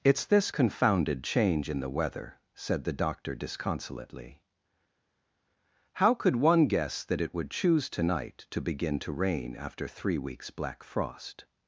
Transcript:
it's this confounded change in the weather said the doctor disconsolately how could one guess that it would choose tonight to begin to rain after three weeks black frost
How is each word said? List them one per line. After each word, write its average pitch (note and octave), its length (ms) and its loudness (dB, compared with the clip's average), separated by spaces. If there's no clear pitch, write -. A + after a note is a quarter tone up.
it's C3+ 220 4
this G#3 240 4
confounded F#2+ 760 2
change E2+ 440 2
in C#2 120 -2
the C2 80 -4
weather C#2 500 -4
said D2+ 300 -4
the D#2+ 80 -2
doctor D2+ 420 -2
disconsolately C2 1040 -8
how A3 220 4
could E3+ 200 2
one D#3 320 6
guess E2 380 0
that E2+ 160 0
it E2 120 -2
would D#2+ 180 -4
choose E3 380 2
tonight E2+ 600 -2
to F2+ 100 -2
begin D2 400 -2
to D#2+ 120 -6
rain C#2+ 420 -2
after C#2 320 -8
three E2+ 320 -2
weeks C2 320 -8
black C2+ 320 -8
frost - 640 -8